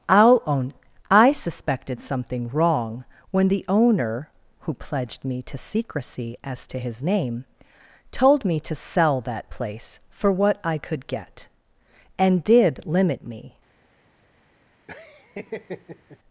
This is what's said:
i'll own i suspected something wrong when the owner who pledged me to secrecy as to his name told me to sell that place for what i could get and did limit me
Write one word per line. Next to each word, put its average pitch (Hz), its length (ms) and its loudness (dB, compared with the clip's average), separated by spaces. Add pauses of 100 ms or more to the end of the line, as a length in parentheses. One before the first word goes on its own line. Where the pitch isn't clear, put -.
i'll 220 360 6
own 139 280 -2 (360)
i 226 240 8
suspected - 640 -4
something 123 500 -4
wrong 131 540 0 (280)
when 190 180 2
the 190 180 0
owner 185 640 2 (320)
who 151 120 -4
pledged - 520 -6
me 127 180 -4
to - 140 -8
secrecy 131 840 -4
as 131 240 -8
to 131 120 -8
his 117 240 -8
name 131 420 -2 (640)
told 269 340 2
me 165 160 0
to - 140 -6
sell 151 460 2
that 113 300 -8
place - 500 -8 (120)
for - 200 0
what 202 320 0
i 160 140 -2
could 147 300 -8
get - 400 -10 (680)
and 185 260 4
did 208 420 4
limit 175 400 0
me 113 300 -14 (2750)